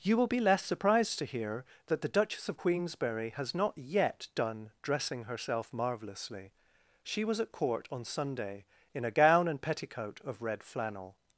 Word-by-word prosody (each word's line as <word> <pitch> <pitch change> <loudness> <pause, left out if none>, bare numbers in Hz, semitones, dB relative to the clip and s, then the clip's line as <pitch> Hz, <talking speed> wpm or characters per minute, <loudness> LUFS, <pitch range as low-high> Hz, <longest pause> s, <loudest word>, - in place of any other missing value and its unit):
You 215 +4 +5
will 245 - +6
be 245 +1 +1
less 195 -4 +6
surprised 210 +5 +3
to 150 - -2
hear 115 -2 -5 0.2
that 160 0 0
the - - -2
Duchess 210 +1 +1
of - - -4
Queensberry 165 - -1
has 130 0 -4
not 205 +2 0
yet 155 +8 0
done 110 -2 -3
dressing 140 -4 -1
herself 115 -1 -4
marvellously: 105 -4 -5 0.5
she 215 0 -2
was 225 0 +1
at 225 - -4
Court 115 - -1
on 125 -4 -7
Sunday 115 -10 -5 0.3
in - - -5
a 115 - -1
gown 165 +5 +8
and 140 -5 -3
petticoat 115 -9 -5
of 130 -3 -8
red 110 -3 -4
flannel. 100 -5 -7
130 Hz, 175 wpm, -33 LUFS, 110-175 Hz, 0.5 s, gown